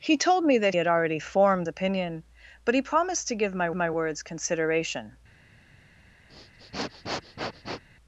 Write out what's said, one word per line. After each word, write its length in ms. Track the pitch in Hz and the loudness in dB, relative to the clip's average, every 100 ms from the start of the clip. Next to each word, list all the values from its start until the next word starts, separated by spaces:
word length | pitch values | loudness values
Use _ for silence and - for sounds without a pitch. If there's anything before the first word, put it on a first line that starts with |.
He 140 | - 311 | 2 2
told 260 | 349 370 | 4 4
me 120 | 320 247 | 4 4
that 160 | 202 175 | 4 2
had 100 | 165 | 2
already 320 | 170 165 156 | 2 2 -2
formed 500 | - 196 196 185 165 | -2 4 4 4 -2
opinion. 580 | - 190 190 175 165 - - - - | -2 -2 -2 -4 -8 -14 -20 -20 -6
But 120 | - | 0
he 80 | 254 | 0
promised 440 | 262 302 359 349 - | 2 0 0 -4 -6
to 120 | 220 | -4
give 140 | 208 | -2
my 160 | 185 170 | -2 -2
my 160 | 185 170 | -2 -2
words 320 | 160 160 151 | -2 -4 -6
consideration." 960 | - 165 - 165 160 160 156 135 107 - - - - - - - - - - - - - - - - - - - - - - - - - - - - - | -10 -10 -4 -2 0 0 -2 -8 -10 -20 -20 -20 -20 -20 -20 -20 -20 -20 -20 -20 -20 -20 -20 -20 -14 -8 -8 -10 -10 -10 -10 -10 -10 -10 -12 -12 -14 -20